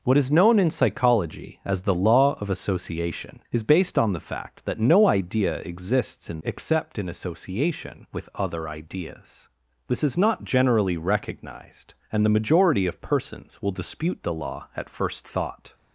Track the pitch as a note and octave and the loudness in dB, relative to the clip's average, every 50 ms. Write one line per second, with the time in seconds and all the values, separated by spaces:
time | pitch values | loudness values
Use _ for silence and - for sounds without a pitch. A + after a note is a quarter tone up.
0 | _ B2 C3 D3 C3 C3 D3 E3 F#3+ A3+ A#3 G#3 F#3 D#3+ D#3 - C#3 G#2+ - - | _ 4 4 4 4 4 4 6 6 6 6 6 4 2 2 2 2 2 2 2
1 | - B2 B2 G#2+ F2 D#2 D#2+ E2 D#2+ - - _ _ - F#2+ F2+ F#2+ G2+ F#2 F2+ | 2 4 4 4 2 -2 -6 -12 -14 -14 -16 _ _ -4 -4 -2 0 0 0 2
2 | F#2+ G#2+ A#2 C3 C3+ C#3+ - - G#2 G2 F#2+ - - - F#2+ F2 - - F2 D#2+ | 4 4 6 6 4 2 0 -2 -4 -4 -2 -2 0 -2 -2 -2 -4 -6 -4 -2
3 | E2+ F2 - - - - - - _ _ - A#2 G#2+ - D3 F3 F#3+ - - C#3+ | -2 -4 -4 -6 -12 -14 -16 -20 _ _ -4 -2 2 4 4 4 4 0 0 0
4 | A#2 G#2+ F#2 E2 - - - A1+ - - _ - _ G2 F#2 - A2 B2+ E3 G3+ | 0 0 -2 -4 -6 -8 -8 -8 -8 -12 _ -8 _ -6 -2 0 4 4 6 6
5 | A3 F3+ A2+ G2 F2+ F2 A2 A2 G2+ F2 D#2 - - F2 F2 F2 F2 G2 A#2+ C3 | 6 4 4 2 0 0 0 0 0 0 0 -2 -6 -8 -10 -8 -4 0 0 0
6 | - - - _ - - E2 D#2 - A#2+ G#2+ - - - D#3+ D#3+ - _ _ A2+ | 0 -2 -10 _ -8 -8 -8 -4 -4 -6 -6 -6 -2 -2 -2 -2 -2 _ _ -6
7 | F#2+ F2+ E2+ - - F2+ E2+ - - - F#2 G#2 C#3+ F3 - - - - - - | -4 -4 -6 -6 -6 -8 -8 -8 -10 -6 -4 -2 -2 -2 -2 -4 -10 -14 -14 -16
8 | G#2+ _ - G2+ - - - - G2 F#2 E2+ E2 D#2+ D#2 D#2 D#2 D#2 - - F#2 | -20 _ -8 -8 -8 -8 -4 -4 -2 -2 -2 -4 -6 -6 -8 -10 -10 -8 -8 -8
9 | E2+ D2 - - - - - - - _ _ _ _ _ _ _ _ - B2 - | -6 -8 -10 -14 -18 -18 -18 -18 -18 _ _ _ _ _ _ _ _ -4 -2 0
10 | - C#3 - E3+ G3 A3 G#3+ - - - - B2+ B2+ C3 A#2+ A2 G2+ F#2 F2 E2 | 0 0 2 2 2 2 0 -2 -4 0 2 2 4 4 2 2 2 0 -2 -2
11 | D#2+ F2+ G#2 G#2 - - E2+ - - D2 A#1 - - - - - - - - _ | 0 0 0 0 -2 -6 -10 -10 -12 -14 -14 -14 -16 -18 -20 -20 -20 -20 -20 _
12 | _ _ - G#2+ G#2+ G#2+ G#2+ G#2+ A2 A2 D3+ F3 G3 F3 C3+ G2+ F#2 F2 - _ | _ _ 0 2 2 4 2 2 2 4 4 4 4 4 2 2 0 0 -2 _
13 | - - D3 C3 - - - - A2+ - - - - G2+ F#2 - F#2 - - _ | -4 -2 -2 -2 -2 -4 -14 -14 -16 -20 -14 -4 -4 -4 -2 -2 -6 -8 -6 _
14 | D#3+ F3 F#3 _ - F2+ E2 D#2+ D2+ C2+ C2+ C#2 - _ _ - - - - - | -4 -4 -4 _ -4 -4 -4 -4 -4 -6 -6 -8 -12 _ _ -10 -10 -10 -4 -4
15 | G2+ F2 - - - - - F#2 E2 D2 - _ _ - _ _ _ _ | -4 -4 -4 -8 -14 -6 -4 -4 -4 -4 -8 _ _ -20 _ _ _ _